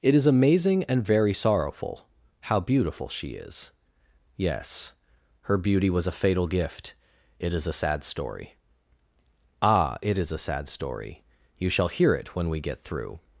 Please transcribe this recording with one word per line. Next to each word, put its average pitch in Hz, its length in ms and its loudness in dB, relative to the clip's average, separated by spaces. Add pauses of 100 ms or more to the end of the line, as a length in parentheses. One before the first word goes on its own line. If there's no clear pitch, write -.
"It 151 140 4
is 139 100 6
amazing 165 600 4
and 127 180 0
very 107 300 4
sorrowful! - 720 -2 (340)
How 104 180 0
beautiful 95 480 -2
she - 240 -10
is!" 50 380 -12 (640)
"Yes; - 580 -4 (480)
her 101 160 0
beauty 95 340 2
was 87 160 0
a 90 40 -2
fatal 92 360 0
gift. 85 480 -4 (440)
It 87 140 -2
is 78 140 -2
a 80 60 -2
sad 76 300 -2
story. 53 520 -8 (1040)
Ah, 95 400 4
it 104 160 0
is 82 140 -2
a 78 80 -4
sad 71 280 -4
story. 55 560 -8 (340)
You 92 120 0
shall 90 180 2
hear 135 280 2
it - 200 -10
when 85 140 -2
we 80 100 -2
get 73 220 -8
through." 53 380 -8 (220)